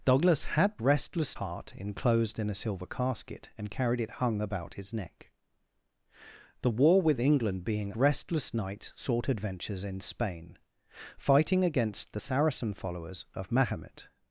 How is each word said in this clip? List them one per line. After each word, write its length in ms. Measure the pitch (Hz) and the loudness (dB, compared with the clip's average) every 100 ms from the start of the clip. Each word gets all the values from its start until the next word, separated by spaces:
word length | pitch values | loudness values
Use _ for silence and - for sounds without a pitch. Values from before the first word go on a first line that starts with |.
Douglas 420 | - 135 180 160 | 4 4 4 4
had 320 | - - 202 - | 2 2 2 2
restless 580 | 117 143 - 175 151 | 2 2 0 -2 -2
heart 420 | - 95 87 - - | -2 -6 -6 -10 -8
enclosed 640 | 101 101 123 117 113 - | -6 0 2 4 2 0
in 100 | 107 | -2
a 60 | |
silver 320 | 101 117 92 92 | -2 -4 -4 -6
casket 640 | - 127 123 - 87 - - | -4 -2 -2 -8 -12 -14 -10
and 120 | 104 | -6
carried 300 | - 123 120 | -2 0 0
it 120 | 113 | -2
hung 280 | - 123 107 | 0 0 0
about 340 | 104 95 76 | -2 -4 -6
his 180 | - 95 | -10 -6
neck. 380 | 113 87 _ - _ _ _ _ _ _ _ _ _ - - - _ | -6 -6 _ -20 _ _ _ _ _ _ _ _ _ -20 -20 -20 _
The 80 | 123 | 0
war 320 | 110 147 190 | 4 6 6
with 180 | 160 123 | 4 2
England 440 | 135 147 110 92 | 4 4 2 -2
being 280 | 90 107 101 107 | -2 -2 -2 2
restless 580 | 139 139 - 165 - | 2 2 -2 -4 -2
knight 380 | 113 95 101 - | -2 -4 -6 -12
sought 340 | - - 120 127 | -6 0 0 0
adventures 540 | 110 101 92 - 98 | -2 -4 -6 -6 -4
in 180 | 98 95 | -4 -4
Spain, 580 | - - 110 85 85 - _ _ _ - - - | -6 -2 -4 -4 -14 -20 _ _ _ -18 -18 -6
fighting 480 | - 139 156 185 | 4 4 4 2
against 480 | 185 139 110 101 - | 2 2 0 -2 -6
the 80 | 107 | -6
Saracen 540 | - 131 156 - 113 | -2 2 2 0 -4
followers 520 | 98 95 87 82 - - | -4 -6 -6 -8 -10 -8
of 180 | - 95 | -8 0
Mahomet. 580 | 117 127 90 85 - - _ _ | 2 2 -2 -8 -16 -20 _ _